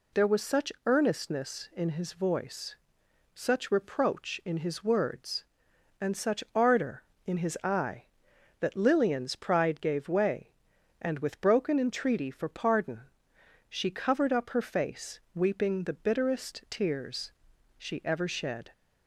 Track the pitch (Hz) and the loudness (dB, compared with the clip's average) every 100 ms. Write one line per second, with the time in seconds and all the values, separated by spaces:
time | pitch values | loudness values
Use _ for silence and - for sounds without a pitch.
0 | _ - 202 208 - 277 - - - 269 | _ 2 4 2 2 0 -2 -4 2 4
1 | 277 156 - 147 - - - - 170 156 | 4 2 -4 -4 -4 -10 -12 -4 -2 -2
2 | 175 - 190 160 - - - - _ _ | -8 -2 0 0 -4 -12 -12 -14 _ _
3 | _ _ _ - - 254 - 196 - - | _ _ _ -6 0 0 2 0 0 0
4 | 247 - - - - 165 170 160 214 226 | 2 0 -8 -10 -4 -2 -2 -4 0 2
5 | 131 - - - _ _ _ _ _ _ | 0 -4 -8 -10 _ _ _ _ _ _
6 | 196 196 226 208 - 220 240 240 139 - | -4 -2 -2 -4 -2 4 4 4 0 -8
7 | _ _ - 180 170 - 180 196 127 107 | _ _ -4 -2 -2 -2 -2 0 -2 -6
8 | _ _ _ _ _ _ 165 196 214 330 | _ _ _ _ _ _ -4 2 4 4
9 | 220 135 127 - - 175 165 151 156 147 | 4 0 -4 -8 0 2 2 0 -2 -2
10 | 139 185 208 127 - _ _ _ _ _ | 0 0 2 -2 -10 _ _ _ _ _
11 | 170 151 147 - 190 240 262 285 254 - | -6 -2 -4 0 4 4 4 0 0 0
12 | 262 220 135 - 160 - 226 220 180 113 | 0 0 -2 -6 -8 -2 2 2 0 -12
13 | 127 _ _ _ _ _ _ - 185 180 | -14 _ _ _ _ _ _ -4 -4 -2
14 | - 262 277 247 240 247 - 180 135 123 | 0 2 2 2 0 -2 0 -2 -2 -6
15 | - - _ 170 185 196 196 190 175 147 | -14 -16 _ 0 0 2 0 0 -4 -4
16 | 214 226 262 254 - - _ - 190 139 | -2 0 0 -2 -6 -14 _ -2 -2 -2
17 | 127 - - _ - _ _ _ - 156 | -6 -10 -12 _ -20 _ _ _ -10 -6
18 | 156 160 175 - 147 117 113 _ _ _ | -4 -2 -2 -4 -6 -6 -12 _ _ _